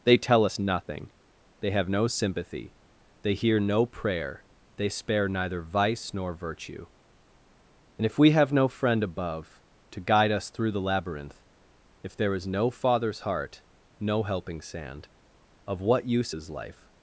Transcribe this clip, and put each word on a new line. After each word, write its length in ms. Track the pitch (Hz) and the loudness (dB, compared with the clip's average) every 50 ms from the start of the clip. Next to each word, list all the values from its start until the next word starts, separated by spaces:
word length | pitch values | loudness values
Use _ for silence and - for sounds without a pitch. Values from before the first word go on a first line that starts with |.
| _ | _
They 140 | 123 123 | 6 6
tell 280 | 120 - - 120 113 107 | 6 6 4 4 4 4
us 160 | 95 - - | 2 0 -2
nothing; 520 | 98 98 92 85 - - 76 - 98 101 _ _ _ _ _ _ _ _ _ _ | -2 0 -2 -2 -4 -6 -10 -10 -10 -14 _ _ _ _ _ _ _ _ _ _
they 120 | - 101 | -4 0
have 180 | 98 101 90 92 | 0 0 0 2
no 180 | 98 101 113 | 2 2 2
sympathy; 680 | 120 - - 113 98 90 87 90 - - 65 57 64 _ _ _ _ _ _ _ _ _ _ - | 0 0 0 -2 -2 -2 -4 -6 -6 -10 -10 -10 -12 _ _ _ _ _ _ _ _ _ _ -2
they 120 | 104 101 | -2 0
hear 240 | - - 113 110 107 | 2 4 4 4 4
no 260 | 101 101 101 110 120 | 4 2 2 2 2
prayer; 600 | 120 - - - 107 92 85 76 67 67 - - _ _ _ _ _ _ | 0 -2 -4 -4 -2 -2 -2 -4 -6 -10 -12 -18 _ _ _ _ _ _
they 120 | - 104 98 | -4 -4 -4
spare 380 | - - - - 107 104 101 | -4 -6 -2 0 0 2 2
neither 340 | 98 95 92 92 90 90 87 | 0 0 -2 -2 -2 -4 -6
vice 500 | 82 82 95 101 101 107 117 - - - - | -6 -2 2 2 2 2 0 -4 -8 -8 -6
nor 200 | 98 92 90 85 | -6 -6 -6 -6
virtue. 540 | 82 90 82 80 - - - 80 - - - _ _ _ _ _ _ _ _ _ _ _ _ _ _ _ _ _ _ _ _ _ - | -6 -8 -8 -8 -10 -12 -14 -12 -14 -14 -16 _ _ _ _ _ _ _ _ _ _ _ _ _ _ _ _ _ _ _ _ _ -2
And 60 | 110 | -2
if 140 | 110 - - | -2 4 6
we 140 | 151 156 | 6 8
have 200 | 151 160 147 135 | 8 6 4 4
no 160 | 143 139 135 127 | 4 2 2 2
friend 340 | - - - 123 117 110 | 0 0 0 2 2 2
above 600 | 107 95 80 95 90 85 80 80 80 - - - _ _ _ _ _ _ | 0 -2 -4 -6 -4 -4 -6 -6 -10 -14 -20 -20 _ _ _ _ _ _
to 100 | - 104 | -14 -8
guide 300 | 90 - 110 107 107 107 | 0 2 4 4 4 4
us 180 | 107 98 - - | 2 -2 -2 -6
through 220 | - - 113 110 | -6 -2 -2 -2
the 100 | 101 101 | 0 -2
labyrinth, 580 | 92 95 95 95 87 90 78 73 73 76 - - _ _ _ _ _ _ _ _ _ _ _ _ | -2 0 -2 -2 -2 -4 -10 -10 -10 -14 -16 -20 _ _ _ _ _ _ _ _ _ _ _ _
if 120 | - - - | -14 -14 -4
there 200 | - 110 101 98 | -2 -2 0 0
is 120 | 95 90 | -2 -4
no 240 | 98 92 98 113 123 | -4 -2 0 0 -2
Father's 500 | 123 - - 127 123 120 120 110 101 - | -2 0 2 2 2 2 0 -2 -6 -4
heart, 420 | - 107 92 80 71 - - - _ _ _ _ _ _ _ _ | -6 -4 -4 -4 -6 -8 -12 -20 _ _ _ _ _ _ _ _
no 240 | 107 104 107 110 | -4 -2 0 0
helping 380 | 107 98 98 90 - 92 85 80 | 0 -2 -4 -4 -4 -6 -10 -10
sand, 480 | - - - 85 78 65 69 73 - - _ _ _ _ _ _ _ _ _ _ _ | -10 -12 -12 -12 -10 -10 -12 -14 -16 -18 _ _ _ _ _ _ _ _ _ _ _
of 140 | - 98 87 | -8 -6 -2
what 240 | 95 104 123 127 - | 2 2 2 2 2
use 300 | 127 120 120 120 - | 0 -2 -2 -2 -4
is 180 | - 80 78 80 | -8 -10 -10 -10
life? 400 | 76 64 55 53 - - - - _ _ | -10 -10 -10 -12 -14 -18 -20 -20 _ _